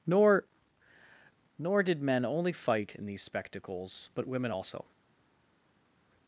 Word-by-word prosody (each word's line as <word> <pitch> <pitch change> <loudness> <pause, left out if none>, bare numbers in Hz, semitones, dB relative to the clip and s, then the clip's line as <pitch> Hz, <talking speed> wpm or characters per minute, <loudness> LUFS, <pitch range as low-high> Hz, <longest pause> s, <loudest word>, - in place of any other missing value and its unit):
Nor 200 +2 +7 1.2
nor 200 +5 +4
did 180 -6 +1
men 130 -3 +2
only 175 +4 0
fight 105 - -1
in - - -10
these 100 -1 -7
spectacles, 95 -1 -7
but 125 +1 -4
women 125 -2 -2
also. 95 -3 -6
130 Hz, 115 wpm, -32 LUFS, -, 1.2 s, Nor